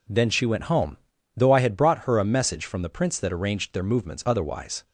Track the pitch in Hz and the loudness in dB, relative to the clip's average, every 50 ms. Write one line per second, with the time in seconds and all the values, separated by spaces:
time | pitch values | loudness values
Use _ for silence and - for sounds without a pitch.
0 | _ - 101 117 117 113 - - 127 117 110 101 - - 175 151 95 73 - _ | _ -2 0 0 2 2 0 0 0 0 0 -2 -2 -2 0 0 0 -2 -6 _
1 | _ _ _ _ _ _ _ 110 123 131 135 131 127 120 101 92 143 160 160 - | _ _ _ _ _ _ _ 2 6 6 6 6 4 2 2 4 2 2 2 2
2 | - - 120 107 98 104 117 135 123 - - 78 - - - 95 87 82 - - | 0 0 2 2 2 2 2 0 0 -2 -4 -6 -8 -8 -6 -6 -6 -6 -4 -4
3 | 92 87 - - - 90 90 85 98 101 104 98 - - - 98 90 101 117 123 | -4 -4 -2 -4 -4 -4 -2 -2 -2 -2 -2 -2 -6 -6 -4 -4 -2 0 0 -2
4 | 90 80 64 - - 120 117 104 80 71 62 - - - - - _ _ | -2 -4 -12 -6 -2 -2 0 0 -2 -4 -6 -8 -8 -10 -12 -12 _ _